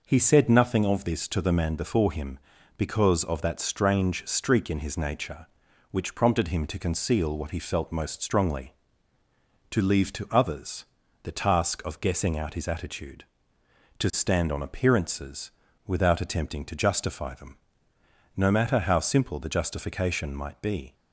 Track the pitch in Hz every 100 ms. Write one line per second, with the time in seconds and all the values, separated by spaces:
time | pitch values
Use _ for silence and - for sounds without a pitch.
0 | _ 131 - 147 127 117 120 113 104 98
1 | 90 80 - 104 90 87 80 78 85 113
2 | 101 78 69 65 _ _ _ - 95 107
3 | 101 87 87 82 82 - - - 98 98
4 | 92 87 - - - 123 - 78 73 78
5 | 73 76 - 69 - _ _ _ _ 95
6 | - - 120 117 87 85 76 - 85 82
7 | - 117 80 76 73 87 - 87 80 80
8 | 78 - - 107 92 71 64 _ _ _
9 | _ _ _ _ _ _ _ 113 95 101
10 | 95 - 98 113 127 71 - - - _
11 | _ _ - - 101 87 85 - 82 76
12 | 98 85 95 78 78 87 85 85 - -
13 | 71 67 - _ _ _ _ _ _ _
14 | 98 - - 92 80 73 69 - 127 120
15 | 85 - 69 71 - _ _ _ - 90
16 | 90 85 - 90 73 73 71 76 104 -
17 | 92 - 69 65 67 - _ _ _ _
18 | _ _ _ - 98 107 113 127 90 85
19 | - 139 127 73 76 87 82 - - -
20 | 92 - 73 69 71 - 107 95 64 _
21 | _